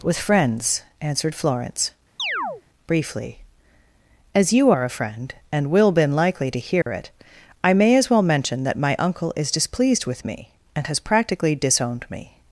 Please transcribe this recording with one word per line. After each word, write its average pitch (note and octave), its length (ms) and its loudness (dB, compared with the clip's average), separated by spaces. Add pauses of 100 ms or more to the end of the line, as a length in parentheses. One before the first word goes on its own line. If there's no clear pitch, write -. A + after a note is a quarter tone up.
"With E3+ 140 -2
friends," C3 640 0 (180)
answered D3+ 360 -4
Florence, - 560 -4 (960)
briefly. A#2 500 -4 (960)
"As G3 180 4
you B3+ 200 6
are C3 160 4
a B2 100 -6
friend A2+ 400 -8 (160)
and D3 180 -2
will G3+ 220 6
been D3+ 240 2
likely D#3 360 0
to B2 80 -6
hear D#3 340 -2
it, - 180 -10 (540)
I F#3 80 6
may G#3+ 240 6
as C4 120 2
well A3 140 4
mention C#3 400 0
that C3 160 -2
my C#3 180 0
uncle E3+ 380 -2
is D3 160 -4
displeased - 560 0
with B2 180 -8
me, - 260 -10 (240)
and D3 120 -4
has D#3 140 -4
practically F#3 560 0
disowned B2 520 -2
me." - 240 -14 (180)